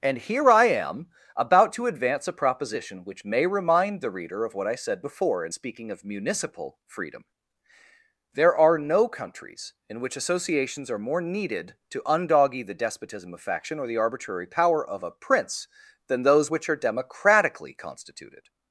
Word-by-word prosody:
And 135 Hz, -1 st, 0 dB
here 255 Hz, -, +2 dB
I 230 Hz, 0 st, +9 dB
am 175 Hz, -7 st, -1 dB, 0.3 s
about 185 Hz, +4 st, +5 dB
to 245 Hz, -, -5 dB
advance 145 Hz, -, -2 dB
a 180 Hz, -, -4 dB
proposition 130 Hz, -8 st, -4 dB
which 100 Hz, -1 st, -14 dB
may 105 Hz, +3 st, +1 dB
remind 190 Hz, +1 st, +1 dB
the -, -, -4 dB
reader 90 Hz, +2 st, -7 dB
of 115 Hz, -, -7 dB
what 100 Hz, -, -4 dB
I -, -, -1 dB
said -, -, -6 dB
before -, -, -3 dB
in 85 Hz, -, -10 dB
speaking 115 Hz, +2 st, -10 dB
of -, -, -12 dB
municipal 105 Hz, -, -6 dB
freedom: -, -, -11 dB, 1.1 s
There 175 Hz, +1 st, +4 dB
are 160 Hz, +1 st, +6 dB
no 155 Hz, +11 st, +2 dB
countries -, -, -13 dB, 0.2 s
in 110 Hz, -, -12 dB
which 130 Hz, +1 st, -6 dB
associations 145 Hz, -6 st, -2 dB
are -, -, -4 dB
more 110 Hz, +11 st, -3 dB
needed, 180 Hz, +2 st, -6 dB
to -, -, -8 dB
undoggy 145 Hz, -6 st, +2 dB
the 100 Hz, 0 st, -12 dB
despotism 105 Hz, -5 st, -7 dB
of 85 Hz, -, -17 dB
faction 160 Hz, -, -6 dB
or 145 Hz, -, -6 dB
the 115 Hz, -1 st, -5 dB
arbitrary 110 Hz, -5 st, -3 dB
power 170 Hz, -2 st, +2 dB
of -, -, -9 dB
a -, -, -7 dB
prince, 415 Hz, -, -1 dB, 0.4 s
than 125 Hz, -1 st, -2 dB
those 145 Hz, +2 st, +5 dB
which 160 Hz, +1 st, -4 dB
are 155 Hz, -, +1 dB
democratically 205 Hz, +14 st, +2 dB
constituted. -, -, -17 dB
145 Hz, 170 wpm, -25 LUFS, 115-175 Hz, 1.1 s, I